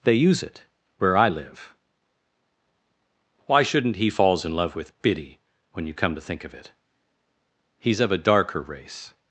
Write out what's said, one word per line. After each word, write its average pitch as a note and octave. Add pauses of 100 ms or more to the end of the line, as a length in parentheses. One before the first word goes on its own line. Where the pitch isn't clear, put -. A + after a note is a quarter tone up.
They A#2+
use F3
it - (340)
where F#2
I A2
live. D2+ (1700)
Why C#3+
shouldn't B2
he G#2+
falls F#2+
in E2
love E2+
with -
Biddy, D2+ (340)
when E2
you D#2
come E2
to D2
think E2
of D#2
it?" - (1080)
"He's A2
of A#2
a F#2+
darker F#2
race. - (160)